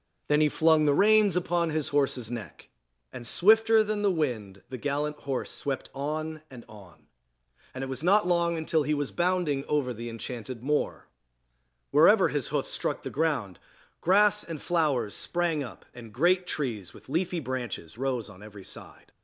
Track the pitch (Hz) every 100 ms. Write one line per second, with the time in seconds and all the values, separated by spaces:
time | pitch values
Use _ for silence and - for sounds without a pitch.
0 | _ _ _ 151 151 - 160 156 151 147
1 | 208 220 208 165 - 175 170 156 147 143
2 | 135 131 107 120 87 - - _ _ _
3 | _ 127 120 - 185 220 - 220 202 208
4 | 202 170 143 113 101 95 _ 127 143 143
5 | 151 147 143 131 104 - 143 131 - 131
6 | 143 156 156 156 _ 127 - 107 92 80
7 | _ _ _ _ _ _ _ 131 131 127
8 | 165 208 180 175 170 165 156 160 139 147
9 | 139 - 175 185 165 139 139 151 127 113
10 | 117 113 - 120 110 117 131 147 104 78
11 | - _ _ _ _ _ _ _ _ 143
12 | 170 214 170 139 - 147 - - 160 139
13 | 135 117 160 135 95 90 _ _ _ _
14 | 165 196 208 - - 156 - 170 156 127
15 | 107 - - 175 175 156 123 85 - 131
16 | 113 107 170 185 - - 135 107 90 101
17 | - 156 175 175 127 127 120 - 82 113
18 | 135 127 104 92 107 98 90 117 90 -
19 | - _